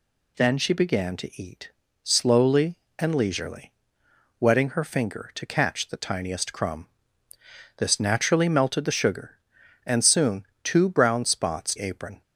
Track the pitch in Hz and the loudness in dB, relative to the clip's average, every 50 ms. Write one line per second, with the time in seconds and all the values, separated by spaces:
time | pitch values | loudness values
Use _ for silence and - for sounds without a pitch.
0 | _ _ _ _ _ _ _ - 123 123 131 139 - - 180 175 180 180 - 101 | _ _ _ _ _ _ _ 0 2 2 2 0 0 -2 0 0 2 0 0 -2
1 | 92 90 90 90 - - - - 98 90 - _ - - _ _ _ _ _ _ | -2 -4 -6 -8 -10 -12 -12 -14 -14 -14 -14 _ -20 -20 _ _ _ _ _ _
2 | _ - - - - 123 120 120 127 131 135 143 151 170 175 _ _ _ _ - | _ -2 -2 0 4 4 6 6 6 4 4 2 2 0 -4 _ _ _ _ -4
3 | 160 160 160 143 110 98 87 - 82 85 82 - - - _ _ _ _ _ _ | -4 -2 0 0 0 0 -2 -4 -8 -8 -10 -14 -18 -20 _ _ _ _ _ _
4 | _ _ _ _ _ _ _ _ 120 117 117 127 135 135 - 165 151 - - 143 | _ _ _ _ _ _ _ _ 4 4 4 4 2 0 -4 -6 -6 -2 -2 -2
5 | 120 101 - - - - _ - - - - 156 135 95 - - - _ - - | -2 -2 -4 -10 -14 -12 _ -14 -12 -4 0 0 0 0 -2 -6 -8 _ -8 -12
6 | - - 98 92 92 92 92 90 - - - - - 87 78 78 80 _ _ _ | -6 -6 -6 -4 -4 -6 -4 -6 -6 -8 -4 -6 -4 -4 -4 -10 -14 _ _ _
7 | _ _ _ _ _ _ - _ _ - - - - - _ - 107 - - - | _ _ _ _ _ _ -20 _ _ -20 -20 -20 -20 -20 _ -6 -2 -2 0 0
8 | 107 101 107 117 - - 175 165 170 170 165 139 131 127 - 151 147 156 147 - | 2 0 0 0 2 0 2 2 2 2 2 2 0 0 -2 -4 -4 -4 -4 0
9 | - 110 95 - - - _ _ _ _ _ _ _ - _ _ _ - 123 117 | 0 0 0 -2 -12 -16 _ _ _ _ _ _ _ -20 _ _ _ -2 0 2
10 | 113 - - 170 156 120 98 98 - _ _ _ _ - - 170 180 190 180 151 | 4 4 4 4 2 2 0 -4 -10 _ _ _ _ 2 2 4 4 4 4 4
11 | 123 117 117 120 120 - - _ - 90 80 78 _ - - - 101 95 90 _ | 4 4 4 0 -2 -4 -2 _ -2 -4 -4 -4 _ -8 -6 -6 -6 -8 -6 _
12 | - - 98 - _ _ _ | -12 -12 -12 -16 _ _ _